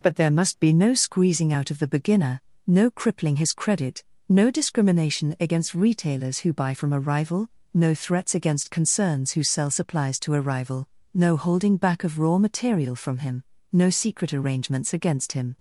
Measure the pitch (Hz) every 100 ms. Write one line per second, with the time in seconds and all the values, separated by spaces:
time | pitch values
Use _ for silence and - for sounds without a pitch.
0 | 180 156 156 151 185 - 160 165 214 254
1 | - 190 185 160 160 143 135 147 143 151
2 | 170 208 135 131 - - - 180 240 -
3 | 233 - 156 143 156 - - 185 131 -
4 | _ - - 190 226 285 285 - 202 175
5 | 156 - 147 160 165 165 160 170 220 220
6 | 156 135 131 143 180 147 135 135 147 143
7 | 143 143 156 175 226 - _ 175 165 156
8 | - 180 - 175 160 147 - - 160 -
9 | 196 139 131 160 143 - 143 - - 160
10 | 135 135 - 147 139 131 127 131 135 -
11 | _ 185 170 156 175 175 202 190 185 175
12 | 175 156 160 180 208 - 247 196 127 123
13 | - 127 139 123 - - _ 180 180 -
14 | 226 - 170 143 135 131 - 131 127 165
15 | 175 139 - 135 123 127